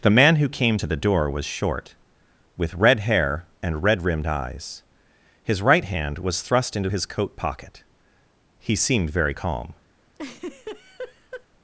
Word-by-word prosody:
The 105 - +5
man 140 +9 +8
who 145 -2 +2
came 115 -5 +1
to - - -4
the 80 - -2
door 85 -1 +1
was 70 +1 -5
short, - - -5 0.6
with 85 -1 -3
red 110 +5 +6
hair 85 -7 0
and 80 -3 -5
red 105 -4 +2
rimmed 80 -3 -1
eyes. 70 -5 -7 0.6
His 105 -4 -2
right 145 - +6
hand 75 -6 -5
was 90 0 -2
thrust 125 +2 0
into 95 -2 -2
his 95 -2 -2
coat - - -5
pocket. - - -8 0.8
He 110 - -2
seemed 110 - +2
very 75 - 0
calm. - - -7
95 Hz, 150 wpm, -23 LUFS, 80-115 Hz, 0.8 s, man